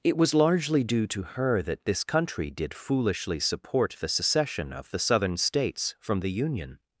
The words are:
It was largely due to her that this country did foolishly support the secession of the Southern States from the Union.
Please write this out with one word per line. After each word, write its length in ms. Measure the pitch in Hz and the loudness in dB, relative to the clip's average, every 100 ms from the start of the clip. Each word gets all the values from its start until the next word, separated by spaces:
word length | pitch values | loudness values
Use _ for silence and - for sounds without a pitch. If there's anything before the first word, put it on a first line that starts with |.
It 140 | 170 160 | 2 4
was 160 | 165 | 4
largely 500 | 156 156 180 143 156 | 6 6 4 2 0
due 220 | 113 117 110 | 2 0 0
to 140 | 101 | -4
her 400 | 87 - 131 107 | -6 -2 0 2
that 240 | 85 - | 0 -2
this 180 | - 95 | -2 -2
country 460 | - 156 165 - 73 | 0 0 0 -4 -6
did 240 | 69 76 | -4 -6
foolishly 680 | - - 135 113 90 - 80 | -6 -2 0 2 0 -4 -2
support 560 | - 87 - 131 110 - | -2 -4 -2 0 0 -2
the 80 | 80 | -4
secession 680 | - - 151 143 - 71 | -2 0 0 0 -4 -6
of 160 | 65 - | -8 -6
the 80 | 92 | -4
Southern 400 | - 113 95 85 | 2 2 2 0
States 580 | - 143 117 - - - | 0 0 -2 -2 -8 -6
from 220 | - 98 | -2 0
the 100 | 95 | 0
Union. 480 | 95 151 120 69 69 _ _ | -2 -2 -2 -6 -12 _ _